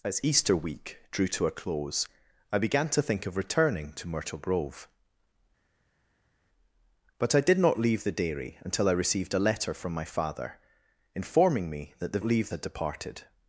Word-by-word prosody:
"As 100 -1 -1
Easter 145 -6 +5
week 80 -3 -8
drew 95 -1 +1
to - - 0
a - - 0
close 75 -1 -3 0.4
I 105 - +3
began 140 +9 +2
to 150 0 +4
think 105 -8 -2
of 95 -1 -6
returning 95 - +1
to 85 - -9
Myrtle 80 -2 -6
Grove. 90 -7 -3 2.3
"But 120 +5 +2
I 145 - +7
did 185 +6 +5
not 170 -8 +5
leave 115 -2 +1
the 100 - -1
dairy 80 -3 -4
until 100 - +1
I - - +5
received 90 +1 +1
a - - +3
letter 110 +1 +1
from 90 - -7
my 80 -1 -5
father, - - -5 0.6
informing 125 - +3
me 75 -1 -10
that - - -5
the 100 - -1
leave 115 -2 +1
had - - -7
departed. - - -7
100 Hz, 170 wpm, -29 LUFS, 85-120 Hz, 2.3 s, I